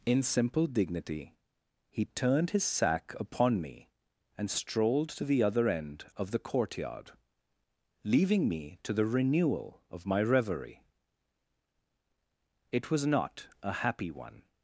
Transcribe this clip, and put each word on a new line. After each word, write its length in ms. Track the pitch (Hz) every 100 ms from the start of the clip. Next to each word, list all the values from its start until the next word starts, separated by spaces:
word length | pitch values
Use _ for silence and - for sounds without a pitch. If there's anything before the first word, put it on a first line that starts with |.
In 180 | - 127
simple 420 | 127 - 120 156
dignity 680 | 160 117 87 87 - 78 69 _ _ _ _ _ _
he 160 | -
turned 460 | - - 127 139 175
his 120 | 202
sack 500 | - - 92 80 - -
upon 420 | 101 - 127 107
me 300 | 73 60 - _ _ _ _ -
and 120 | 104
strolled 600 | - - 113 110 135 156
to 160 | - 143
the 180 | 139
other 240 | 104 113 117
end 380 | 85 76 73 - -
of 160 | 98
the 80 | 110
courtyard, 720 | - 135 107 - 67 57 - - _ _ _ _ _ _ _ _
leaving 440 | 104 123 185 208 131
me 320 | 80 73 92
to 100 | -
the 120 | 107 110
renewal 760 | 127 131 156 165 82 52 - _
of 140 | 87 95
my 160 | 98
reverie. 600 | 110 131 107 78 60 - _ _ _ _ _ _ _ _ _ _ _ _ _ _ _ _ _ _ _
It 180 | 120 -
was 160 | 156 143
not 420 | 143 69 - - -
a 120 | 98
happy 360 | 95 120 - 87
one. 340 | 71 58 55 _ _